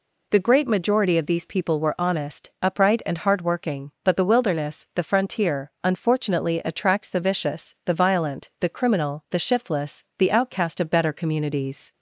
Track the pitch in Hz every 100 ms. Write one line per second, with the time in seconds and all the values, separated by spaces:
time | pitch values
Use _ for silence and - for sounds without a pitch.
0 | _ _ _ 202 208 269 247 208 175 214
1 | 190 165 151 170 - 185 170 151 156 -
2 | 180 165 147 - - _ 185 - 196 226
3 | - 170 202 196 170 170 - 139 143 _
4 | - 175 185 240 226 160 147 - - -
5 | - 196 190 - 190 143 139 _ 185 185
6 | - 254 - 175 170 165 - - 196 196
7 | - 180 185 190 151 151 - - - 165
8 | 185 185 156 139 - _ 170 - 247 196
9 | 147 147 _ 175 - 247 - 147 147 -
10 | _ - 190 226 247 - 170 - 165 170
11 | 160 - 160 156 151 143 135 135 - _